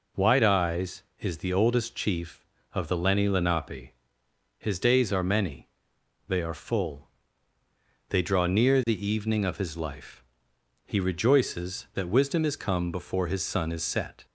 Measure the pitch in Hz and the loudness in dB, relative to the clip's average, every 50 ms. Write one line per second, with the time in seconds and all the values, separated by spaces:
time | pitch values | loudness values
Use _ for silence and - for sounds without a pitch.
0 | _ _ _ - 95 107 127 135 113 104 98 92 87 85 85 87 95 90 - - | _ _ _ 2 4 4 6 6 6 4 4 4 2 2 0 -2 -4 -4 -8 -16
1 | _ _ _ _ - 98 82 78 - 90 90 95 107 120 120 123 110 - _ - | _ _ _ _ -4 -4 -4 -2 -2 0 2 2 2 4 2 0 -2 -2 _ -4
2 | - 110 90 85 85 82 - _ _ _ _ _ _ _ - 98 85 76 90 85 | -2 -2 -2 -2 -4 -8 -12 _ _ _ _ _ _ _ -6 -6 -2 -2 -2 0
3 | 87 95 98 101 101 101 98 92 87 87 85 80 76 - 80 78 - - _ _ | 2 2 2 2 2 2 2 2 2 2 0 0 -2 -6 -12 -12 -12 -16 _ _
4 | _ _ _ _ _ _ _ _ _ _ _ _ - 113 98 90 - 120 127 131 | _ _ _ _ _ _ _ _ _ _ _ _ -4 -4 -4 0 2 2 4 2
5 | 120 95 101 95 90 92 98 107 101 80 69 69 - _ _ _ _ _ _ _ | 2 2 0 0 0 2 2 0 0 -2 -4 -8 -18 _ _ _ _ _ _ _
6 | _ _ _ _ _ - 95 90 82 82 82 - - - 120 107 92 80 71 69 | _ _ _ _ _ -4 -2 -2 -2 -4 -6 -8 -6 -4 -2 -2 -2 -4 -8 -12
7 | - _ _ _ _ _ _ _ _ _ _ _ _ _ _ _ _ _ _ _ | -18 _ _ _ _ _ _ _ _ _ _ _ _ _ _ _ _ _ _ _
8 | _ _ - 95 85 - 98 92 90 87 92 104 120 131 135 135 117 113 110 90 | _ _ 0 0 2 2 2 2 2 2 2 4 4 4 4 2 2 0 -2 0
9 | 101 101 107 107 101 110 110 107 101 92 85 - 98 85 78 82 80 76 71 69 | 0 -2 -2 0 0 0 0 2 0 0 0 -2 -4 -4 -4 -6 -6 -6 -6 -10
10 | - - - - _ _ _ _ _ _ _ _ _ _ _ _ _ - - 101 | -16 -20 -20 -20 _ _ _ _ _ _ _ _ _ _ _ _ _ -2 -2 0
11 | 92 92 87 82 - 120 143 139 131 - - 87 87 92 92 - - _ _ 98 | 0 0 -2 0 2 4 4 4 2 0 -6 -8 -8 -8 -8 -12 -16 _ _ -6
12 | 92 87 95 131 139 139 - 165 156 151 139 - - - 92 90 90 87 82 90 | -4 2 2 2 2 2 -2 -2 -2 -2 -4 -4 -2 -2 0 0 0 -2 -4 -6
13 | - - - 92 90 82 92 92 - - - 98 82 82 82 82 - - - 110 | -6 -4 -2 -2 -2 -2 -2 -4 -4 -2 -2 -2 -2 -2 -4 -4 -6 -4 -4 -4
14 | 85 - - - - _ | -6 -6 -12 -20 -20 _